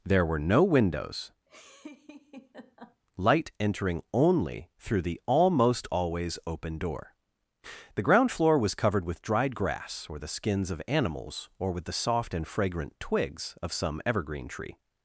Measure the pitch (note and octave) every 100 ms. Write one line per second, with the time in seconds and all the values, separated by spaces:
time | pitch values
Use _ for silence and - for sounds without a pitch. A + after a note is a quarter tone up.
0 | F#2 F#2+ E2 D#2+ D#2 A2+ G3 C#3+ G2+ D2
1 | G1+ - - _ _ - - - D#4 C#4
2 | - D4 _ C4+ _ C4 B3+ _ A#3 _
3 | _ - F#2+ D#3 - _ G#2+ G2 G2 E2
4 | _ A#2 D#3+ E3+ D#2 A1+ - _ - G2+
5 | E2+ E2 - C#3 F#3 D#3+ A#2+ A#2+ - F2+
6 | F2 E2+ E2+ - - D#2+ E2 D#2+ E2+ D2
7 | - _ _ _ _ _ - - - -
8 | G#2+ G3+ C4 - D#3+ D3+ G#2+ - G#2+ G2
9 | E2+ E2 - A2 C3+ A#2+ F#2 B1+ - -
10 | - D2+ D2 - G#2+ G2 F#2+ E2 - D3+
11 | G#2 C#2 G#1 - - _ F#2 F2 E2 -
12 | - A#2 A2+ F2 D2+ - F#2+ E2+ D2 _
13 | - G#3+ D#2+ B1 - - - - E2+ D2+
14 | - A2 D2+ D2 B1 - - - _ _